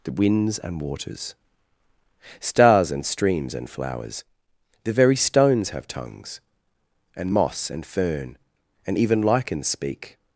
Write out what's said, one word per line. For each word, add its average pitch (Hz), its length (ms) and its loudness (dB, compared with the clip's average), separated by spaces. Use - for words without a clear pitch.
The - 80 -6
winds 107 460 2
and 85 240 -8
waters, - 540 -10
stars 104 520 4
and 71 140 -6
streams 80 480 -2
and 62 160 -10
flowers, 60 540 -10
The 110 100 -2
very 131 220 6
stones 131 540 2
have - 180 -10
tongues: 53 540 -12
and 92 200 -4
moss - 360 0
and 80 160 -8
fern 76 520 -4
And 95 100 -2
even 110 280 2
lichens 107 460 0
speak. - 500 -8